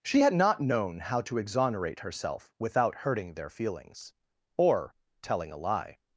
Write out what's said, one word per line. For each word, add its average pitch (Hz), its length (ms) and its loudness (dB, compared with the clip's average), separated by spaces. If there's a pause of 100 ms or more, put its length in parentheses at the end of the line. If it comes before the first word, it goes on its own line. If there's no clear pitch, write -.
She - 180 4
had 277 140 6
not 190 280 4
known 107 400 0
how 120 220 -2
to 117 160 -4
exonerate 104 640 0
herself - 580 -8
without 113 360 0
hurting 104 400 -4
their 76 160 -8
feelings, - 640 -8 (420)
or 117 380 2 (280)
telling 85 300 -4
a 76 40 -12
lie. 87 420 -4 (180)